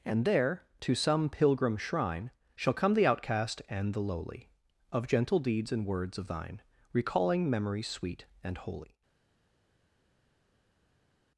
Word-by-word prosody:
And 115 +2 0
there, 135 +9 +3 0.2
to 130 - +2
some 155 +3 +3
pilgrim 130 -6 +3
shrine, 100 +2 -2 0.2
Shall 130 - +1
come 195 +8 +3
the 210 -3 +6
outcast 110 -3 +1
and 100 0 -2
the 105 - -3
lowly, 95 -5 -6 0.4
Of 125 -1 -1
gentle 135 +8 +3
deeds 115 -5 -1
and 115 -4 -1
words 95 0 -4
of 100 -2 -7
thine 90 +3 -8 0.3
Recalling 175 +8 +2
memories 105 -2 -1
sweet 90 -1 -7 0.2
and 90 0 -6
holy! - - -11
115 Hz, 130 wpm, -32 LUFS, 100-135 Hz, 0.4 s, the